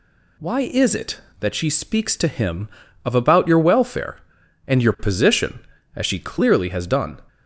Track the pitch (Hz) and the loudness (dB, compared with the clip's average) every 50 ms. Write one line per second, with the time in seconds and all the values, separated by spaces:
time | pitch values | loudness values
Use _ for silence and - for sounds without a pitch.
0 | _ _ _ _ _ _ _ _ 147 170 220 277 269 - - 254 269 208 - - | _ _ _ _ _ _ _ _ -8 -4 -4 -2 -4 0 2 2 2 2 2 -4
1 | - - - - - _ _ - - 104 - - 160 160 - - - - - 220 | -6 -10 -12 -14 -16 _ _ -4 -4 -4 -2 -2 -2 -2 -2 -4 -6 -2 -2 -2
2 | 220 - - - - 151 - - 113 90 82 87 107 - - - - _ _ _ | -2 -2 -4 -2 -2 -2 0 -2 -2 -2 -2 -6 -8 -10 -12 -20 -20 _ _ _
3 | _ 117 117 123 120 - 165 180 - 165 165 165 156 170 196 262 240 - - - | _ 0 0 2 4 4 4 4 4 4 2 4 4 4 4 4 2 0 -4 -8
4 | - - - - _ _ _ _ _ _ _ _ _ - 135 131 117 113 101 - | -8 -8 -12 -16 _ _ _ _ _ _ _ _ _ 0 0 4 4 2 2 2
5 | - 107 92 92 127 202 233 - - - - - - - _ _ _ _ _ - | -2 -2 0 4 2 2 2 2 -4 -6 -8 -14 -20 -20 _ _ _ _ _ -8
6 | 110 - 98 90 - - - - 247 254 180 113 90 90 92 90 87 87 131 143 | -6 -6 -6 -6 -8 -8 -4 0 2 2 2 2 0 -2 -4 -6 -2 -2 -2 -2
7 | 95 76 73 - - _ _ _ _ | -2 -6 -10 -16 -20 _ _ _ _